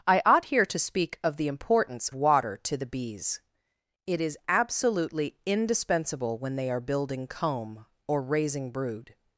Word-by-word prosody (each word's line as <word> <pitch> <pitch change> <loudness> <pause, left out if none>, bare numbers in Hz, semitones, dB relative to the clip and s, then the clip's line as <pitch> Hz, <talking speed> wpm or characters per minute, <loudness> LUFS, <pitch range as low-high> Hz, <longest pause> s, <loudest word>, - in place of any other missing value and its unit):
I 185 0 +7
ought 335 - +8
here 250 -8 +4
to 180 - -3
speak 175 -2 -1
of 160 -2 0
the 155 -2 -1
importance 145 - +1
water 135 -7 +3
to 145 - -1
the 135 - -6
bees. 120 -7 -4 0.6
It 175 -3 -1
is 155 -2 -2
absolutely 180 - +1
indispensable 170 - 0
when 135 +2 -5
they 130 -1 -3
are 125 0 -1
building 135 0 -3
comb, 115 -9 -5 0.2
or 145 -1 +1
raising 145 -2 -1
brood. 120 -4 -7
145 Hz, 155 wpm, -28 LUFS, 130-170 Hz, 0.6 s, ought